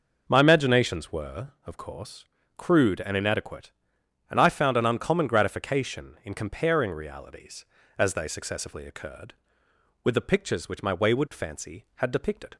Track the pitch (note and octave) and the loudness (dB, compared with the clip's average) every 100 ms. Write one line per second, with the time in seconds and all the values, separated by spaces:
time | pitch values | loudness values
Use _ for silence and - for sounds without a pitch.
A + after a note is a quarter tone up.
0 | _ _ _ B2+ D3+ E3 C#3 B2 A#2 F2 | _ _ _ 6 8 6 6 4 4 -4
1 | - D#2+ C#2+ C#2+ C#3 _ - - - - | -6 -8 -8 -10 -12 _ -16 -14 -14 -12
2 | G2+ - _ _ _ - - E3+ A#2 E2+ | -14 -16 _ _ _ -14 4 6 6 2
3 | G2 G2 G2+ G#2+ - - - _ _ _ | -2 0 2 0 -4 -16 -18 _ _ _
4 | _ _ _ A#2 E3 - C#3 A#2+ A#2 A#2 | _ _ _ 2 2 4 0 2 2 0
5 | - E3+ C#3+ A2+ G2 - - C#3 B2 - | 0 0 2 2 2 -2 -4 -2 -2 -10
6 | D#2 D#2 G2 G2 G#2 - D#3+ E3 G#2+ D#2 | -14 -16 -12 -8 -8 -2 0 2 0 -4
7 | D2+ C#2 - - - - _ _ _ - | -10 -12 -16 -20 -18 -20 _ _ _ 0
8 | G2+ F#2 D#2+ - - E2+ - E2 C#2+ - | 0 0 -6 -8 -8 -8 -8 -12 -14 -12
9 | D2 C2 A#2+ _ _ _ _ _ _ _ | -14 -14 -18 _ _ _ _ _ _ _
10 | - A#2 - G3+ - F#2+ - F#2 G2+ F2+ | -2 -2 0 -2 0 -4 -4 -4 -2 2
11 | G#2+ A#2+ D3 - E2 D#2 - D#2+ _ - | 2 2 0 -6 -10 -10 -14 -16 _ -6
12 | B2+ C3+ - G#3 - | -2 -2 -4 -6 -12